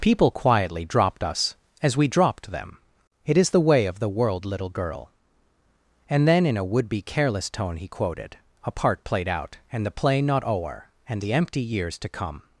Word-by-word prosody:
People 225 +1 +5
quietly 95 -10 +2
dropped 80 - +1
us, - - 0 0.3
as 145 -4 +3
we 145 0 +4
dropped 125 - +2
them. - - -10 0.4
It 150 +3 +2
is 185 -3 +6
the 185 - +6
way 155 - +5
of 90 +1 -6
the 110 - -1
world, 100 -3 -1
little 95 -2 -6
girl." 90 -4 -7 1.0
And 145 +1 +4
then 170 +1 +6
in 120 -8 0
a 95 - -2
would 115 +4 0
be 105 -3 -4
careless 130 - -1
tone, 90 -3 -5
he 95 - -11
quoted, - - -6 0.3
"A - - -5
part - - 0
played - - -3
out, - - -5
and 110 -3 -4
the 105 - -3
play 140 -1 +1
not 135 -2 +1
o'er, 100 -7 -4 0.2
And 105 - -5
the 100 +2 -3
empty 155 -2 +1
years 105 -8 -4
to - - -8
come! - - -8
115 Hz, 200 wpm, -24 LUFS, 95-145 Hz, 1.0 s, is